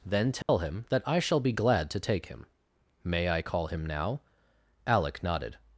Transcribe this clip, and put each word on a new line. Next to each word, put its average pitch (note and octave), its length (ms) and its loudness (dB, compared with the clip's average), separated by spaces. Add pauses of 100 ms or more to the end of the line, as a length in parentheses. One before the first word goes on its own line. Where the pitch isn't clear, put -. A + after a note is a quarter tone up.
'Then G2+ 280 2
tell - 280 2
him F2 300 -4
that C3 160 0
I D#3 140 2
shall D#3+ 200 2
be B2+ 120 2
glad G#2+ 400 2
to - 80 -2
take G2 280 -2
him.' - 180 -14 (580)
'May F2 260 0
I E2 120 2
call E2 260 -2
him D#2+ 180 -4
now?' D#2+ 360 -2 (680)
Alec F#2 340 0
nodded. D#2+ 360 -2 (200)